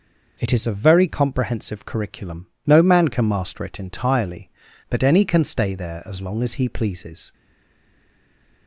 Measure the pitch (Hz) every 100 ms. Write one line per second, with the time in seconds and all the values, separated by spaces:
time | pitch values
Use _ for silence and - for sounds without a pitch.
0 | _ _ _ _ - 120 120 101 135 175
1 | 185 - 143 131 117 113 - 107 - 113
2 | 104 - 90 82 90 _ - 151 180 180
3 | 165 - 110 101 90 - 87 - 95 -
4 | 123 131 95 90 - _ - - _ 120
5 | 135 170 208 170 151 - 101 95 87 82
6 | - 95 95 107 120 - 123 - 110 90
7 | 85 82 - _ _ _ _ _ _ _
8 | _ _ _ _ _ _